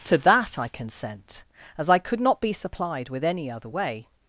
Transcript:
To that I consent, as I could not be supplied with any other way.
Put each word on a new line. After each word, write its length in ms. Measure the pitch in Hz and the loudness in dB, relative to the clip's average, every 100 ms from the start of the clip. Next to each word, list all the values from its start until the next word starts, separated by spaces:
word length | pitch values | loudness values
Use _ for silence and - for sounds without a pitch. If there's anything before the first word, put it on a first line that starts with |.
To 120 | - 160 | 4 4
that 400 | 180 233 226 - | 6 4 2 -6
I 100 | 120 | -6
consent, 760 | - 113 - 107 104 - - - _ - - | -8 -6 -6 -6 -10 -12 -14 -14 _ -18 -4
as 120 | 156 | 4
I 100 | 180 | 4
could 200 | - 233 | 4 0
not 220 | 247 - | 2 2
be 120 | 226 | 0
supplied 560 | 196 - - 175 143 120 | -2 -4 -6 -6 -6 -6
with 140 | 131 | -2
any 260 | 156 180 139 | 0 -2 -6
other 200 | 117 113 | -8 -8
way. 380 | 165 175 110 - _ | -4 -4 -6 -14 _